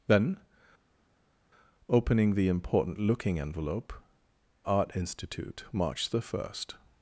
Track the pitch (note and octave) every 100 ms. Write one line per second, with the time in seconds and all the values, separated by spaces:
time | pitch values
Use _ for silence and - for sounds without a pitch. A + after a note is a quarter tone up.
0 | - G#2 B2 F#3+ _ _ _ _ _ _
1 | _ _ _ _ _ _ _ _ - A#2+
2 | - A2+ G#2+ G2+ F#2 F2+ - G#2 C#2+ G#2
3 | G#2 A#2+ G#2 E2+ D2 D#2+ D2+ G2 - -
4 | _ _ _ _ _ _ - G2+ - F#2
5 | F2 - F2+ - - - - G2 E2 B1
6 | - A#2+ - G2 - - - - _ _